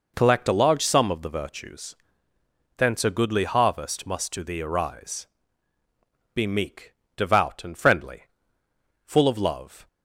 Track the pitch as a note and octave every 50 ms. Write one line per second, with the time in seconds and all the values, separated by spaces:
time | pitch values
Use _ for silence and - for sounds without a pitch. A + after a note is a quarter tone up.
0 | _ _ _ - A#2+ A#2+ B2 - - A2+ G2 G2 B2 D3+ D#3+ C#3+ - - - C#3+
1 | B2 G2+ F2 E2 D#2+ D#2+ D2+ D#2+ C#2+ C#2+ - - - - - - - - - _
2 | _ _ _ _ _ _ _ _ _ _ _ _ _ _ _ - B2+ A#2+ A2+ -
3 | - A2 F2+ A2 A#2 G#2+ G#2+ G#2 F#2 - - B2 A#2+ G#2+ F2 - D2 - - -
4 | - G2 F#2 - - - - G2 E2+ E2+ F2 E2 D#2+ D#2 E2 F2 E2 C#2+ - G#1+
5 | G#1 - - - - _ _ _ _ _ _ _ _ _ _ _ _ _ _ _
6 | _ _ _ _ _ _ _ A#2 A2+ G2+ G2 G#2 F#2 D2 _ - - - _ _
7 | _ _ _ - G#2 E2+ G#2+ G#2 F2 C#2 - - - F2 F2 - - C#3 G#2+ D#2
8 | C2+ C2 B1 - _ _ _ _ _ _ _ _ _ _ _ _ _ _ _ _
9 | _ _ - D3+ C#3+ C#3 A#2+ G#2+ G2 E2+ D2 C2 C2+ C2 - - - _ _ _